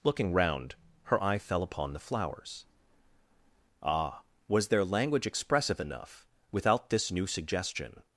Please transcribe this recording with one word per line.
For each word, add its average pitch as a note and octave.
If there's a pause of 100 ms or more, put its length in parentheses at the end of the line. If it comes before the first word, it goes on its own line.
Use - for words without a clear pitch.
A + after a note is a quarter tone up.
Looking A#2
round, D#2 (280)
her G#2+
eye G2+
fell F2+
upon D2
the D2
flowers. - (1160)
Ah, D#2 (260)
was G#2
their G#2
language A#2
expressive -
enough, C2 (260)
without G#2+
this A2
new F#2
suggestion? - (140)